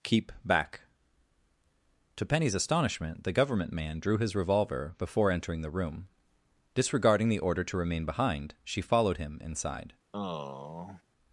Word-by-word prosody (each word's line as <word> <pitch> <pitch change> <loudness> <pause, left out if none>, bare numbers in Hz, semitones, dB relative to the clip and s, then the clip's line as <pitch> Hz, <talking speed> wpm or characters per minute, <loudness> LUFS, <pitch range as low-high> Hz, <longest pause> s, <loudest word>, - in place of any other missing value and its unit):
Keep 115 -2 +2
back." - - +2 1.3
To - - -4
Penny's 150 -6 +2
astonishment 80 -3 0
the 95 - -1
government 120 -7 +2
man 80 -1 -5
drew 100 +7 +1
his 110 -3 -1
revolver 95 -6 +1
before 105 -3 +2
entering 85 -2 -3
the 80 - -6
room. 85 0 -5 0.7
Disregarding 115 -3 +4
the 105 -3 +2
order 90 0 0
to 95 - -4
remain 85 -2 -1
behind, 75 -1 -1
she - - -3
followed 115 -6 +3
him 75 -2 -8
inside. 80 -1 -6
90 Hz, 130 wpm, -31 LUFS, 80-110 Hz, 1.3 s, Disregarding